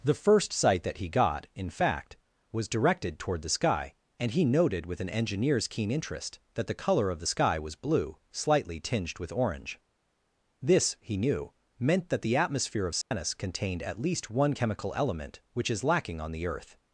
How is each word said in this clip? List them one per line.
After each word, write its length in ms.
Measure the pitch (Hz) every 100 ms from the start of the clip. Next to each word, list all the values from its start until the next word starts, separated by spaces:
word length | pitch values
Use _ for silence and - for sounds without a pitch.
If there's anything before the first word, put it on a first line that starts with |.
The 120 | 131
first 360 | 147 - 214 -
sight 300 | - 127 92
that 160 | 92 -
he 120 | 87
got, 360 | 123 98 73 -
in 160 | - 92
fact, 480 | - 170 73 - - _ _ _
was 160 | 113 104
directed 520 | 113 143 185 92 78
toward 240 | - 85
the 120 | 80
sky; 380 | - 165 85 69 _ _ _
and 120 | 120
he 140 | 135
noted 420 | 143 139 165 92 82
with 120 | 90
an 120 | 92
engineer's 560 | 110 110 98 131 127 -
keen 240 | - 104
interest 480 | 143 - 73 - - _
that 100 | -
the 160 | 113 104
color 300 | - 175 98
of 80 | 82
the 100 | 85
sky 320 | - 135 82
was 160 | 78 -
blue, 420 | 139 151 76 - _
slightly 480 | - - 151 - 85
tinged 400 | - 113 82 -
with 140 | 87
orange. 440 | 98 123 71 57 - _ _ _ _ _ _ _ _
This, 340 | 127 180 - -
he 160 | - 98
knew, 340 | 123 92 62 _ _ _
meant 280 | 123 185 175
that 140 | 131
the 160 | 113 127
atmosphere 480 | 175 139 - 110 92
of 100 |
Sanus 400 | - - 104 76
contained 480 | - 95 - 98 87
at 180 | 95 92
least 300 | 156 175 -
one 240 | 113 147
chemical 420 | 139 113 101 98 -
element 420 | 139 85 67 - _
which 180 | 123 117
is 140 | 104
lacking 360 | 131 175 - 80
on 120 | 80
the 120 | 80
earth. 320 | 87 67 - - _